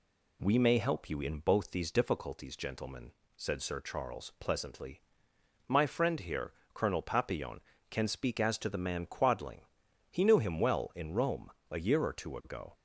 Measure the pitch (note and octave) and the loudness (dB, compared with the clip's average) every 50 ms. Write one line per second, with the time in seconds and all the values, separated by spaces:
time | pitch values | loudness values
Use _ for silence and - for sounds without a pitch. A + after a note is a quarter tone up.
0 | _ _ _ _ _ _ _ _ - F#2+ G#2+ B2 B2 A#2 A#2+ A2+ - B2+ - - | _ _ _ _ _ _ _ _ 2 4 4 6 6 6 6 4 4 0 -2 -2
1 | - - D#2 C#2+ C#2 C#2+ D#2 D2 - F2+ F#2+ G#2 G2 - - F2+ E2+ E2 - A#2+ | -2 -6 -4 -2 -2 -4 -4 0 4 4 4 4 2 0 -4 -4 -4 2 2 0
2 | A#2 - B2 - - D2 C#2 - C#2+ C2 - - - C#2 C2 - C2+ C2 C2 B1 | 2 2 0 -2 0 -10 -8 -8 -10 -12 -8 -6 -6 -6 -6 -6 -8 -8 -8 -10
3 | A#1 - - _ _ _ _ - - - D2 C#2 - - C#2+ C#2 - - - D#2 | -12 -16 -18 _ _ _ _ -6 -2 -2 -2 -2 -2 -4 -6 -6 -6 -6 -6 -4
4 | C2+ B1 A1+ A#1 - - _ _ - - D2 - - C#2+ - - C#2 C2+ C2+ _ | -4 -4 -8 -10 -10 -14 _ _ -2 -2 -2 -2 -2 -10 -10 -10 -12 -12 -12 _
5 | _ _ _ _ _ _ _ _ _ _ _ _ _ - C3 C#3 D3+ C#3 - - | _ _ _ _ _ _ _ _ _ _ _ _ _ 0 2 2 2 0 0 0
6 | E3+ E3+ E3+ D3 F2+ E2 D2+ C2 A#1+ - _ _ _ _ _ - A2+ G#2 F#2 E2 | 0 0 0 -2 -4 -4 -4 -4 -4 -6 _ _ _ _ _ -2 0 2 2 0
7 | - - - G2 - - F#2+ D2+ C2+ A#1+ G#1+ - _ _ _ _ _ _ - - | -2 0 0 0 0 0 -4 -4 -4 -6 -10 -12 _ _ _ _ _ _ -2 0
8 | A2 G#2 - - - B2+ A#2 - G#2+ A2 A2+ - - G#2+ - F#2 F2+ F#2 F2+ F2 | 0 0 -2 -2 -2 -2 0 2 0 0 0 0 -4 -4 -2 -2 -2 -2 -2 -4
9 | F2 - - - C3+ B2+ A#2 - D2 C2 G#1 - - _ _ _ _ _ _ _ | -4 -8 0 2 2 2 2 0 -2 -10 -10 -14 -20 _ _ _ _ _ _ _
10 | _ _ - F3 F#3+ G#3+ A3 E3+ G#2+ F#2+ E2 D#2+ G#2 B2+ G#2+ C#2+ A1+ - - F2 | _ _ -2 2 6 6 6 6 6 2 2 2 2 2 2 2 -2 -4 -6 -8
11 | D#2 D#2 E2+ G#2+ C3+ C3+ F2+ A#1+ G1+ - - _ _ _ D#2 E2 D#2+ G2+ C#3 D#3+ | -6 -2 0 0 0 0 -2 -6 -8 -14 -20 _ _ _ -6 -2 2 2 2 2
12 | C3 D#2 - - - D#2+ C2+ A#1 - - - A1+ G1+ G1+ - _ | 2 -2 -4 -6 -8 -8 -8 -8 -10 -10 -10 -10 -10 -14 -16 _